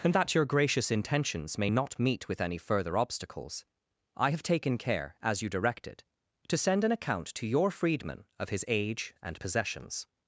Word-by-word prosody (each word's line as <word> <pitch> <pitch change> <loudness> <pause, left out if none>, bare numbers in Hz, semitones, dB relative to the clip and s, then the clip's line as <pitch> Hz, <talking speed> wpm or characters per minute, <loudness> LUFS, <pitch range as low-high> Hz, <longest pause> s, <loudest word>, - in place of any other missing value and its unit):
And 170 0 +5
that 185 -2 +4
your 160 -2 +5
gracious 140 -3 +3
intentions 110 - 0
may 100 -1 +2
not 125 +7 +1
meet 125 -2 +1
with 95 - -3
any 85 -1 -1
further 85 0 -1
obstacles, - - -3 0.5
I 135 - +3
have 155 +1 -2
taken 150 -7 +2
care, - - -2
as 110 -3 +1
you 110 - -3
directed, 115 +5 -2 0.5
to 170 - +2
send 190 +5 +3
an 220 - +4
account 230 - -2
to 115 - -4
your 145 - +4
freedman 165 -6 -2
of - - -5
his 100 0 -2
age 110 -1 -1
and - - -9
possessions. - - -3
125 Hz, 180 wpm, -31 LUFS, 105-160 Hz, 0.5 s, And